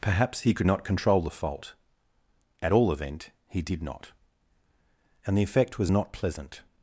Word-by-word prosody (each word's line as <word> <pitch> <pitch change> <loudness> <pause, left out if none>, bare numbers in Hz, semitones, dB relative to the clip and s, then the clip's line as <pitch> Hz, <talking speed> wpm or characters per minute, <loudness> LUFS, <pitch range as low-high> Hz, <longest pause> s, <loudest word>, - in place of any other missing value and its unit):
Perhaps 110 +4 +1
he 115 -4 +3
could - - +1
not 95 +1 +2
control 100 0 +3
the 80 - -4
fault; - - -8 0.9
at - - +1
all 115 -3 +6
event 75 +1 -8 0.2
he 90 - -4
did 85 0 -5
not, 65 -5 -11 1.1
and 100 - -1
the 100 - +4
effect 125 +5 +1
was 95 -3 +1
not 100 +2 +1
pleasant. 85 -10 -7
95 Hz, 165 wpm, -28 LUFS, 80-105 Hz, 1.1 s, all